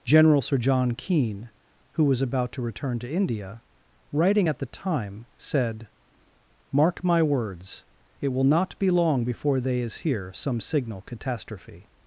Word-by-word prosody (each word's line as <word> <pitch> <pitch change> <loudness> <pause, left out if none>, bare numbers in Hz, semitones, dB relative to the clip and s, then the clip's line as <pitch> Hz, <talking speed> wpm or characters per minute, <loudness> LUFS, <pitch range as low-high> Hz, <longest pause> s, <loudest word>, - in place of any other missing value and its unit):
General 155 +2 +7
Sir 140 - 0
John 125 0 +2
Keane, 120 - -1 0.4
who 155 - +3
was 135 -3 +2
about 125 -2 -1
to 130 - -6
return 120 +2 -4
to 120 +3 -8
India, 115 - -2 0.5
writing 180 +4 +4
at 150 - -1
the 135 - -3
time, 115 - -5
said 115 -5 -2 0.8
'Mark 155 +6 +2
my 170 -2 +4
words, 110 - -2 0.4
it 140 - 0
will 130 +1 0
not 160 +7 +3
be 195 -2 +2
long 165 -8 +3
before 130 +3 0
they 125 0 -1
is 120 -2 -3
here 105 - -3
some 120 0 -2
signal 115 -8 -2
catastrophe.' 115 -4 -8
130 Hz, 155 wpm, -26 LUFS, 115-150 Hz, 0.8 s, General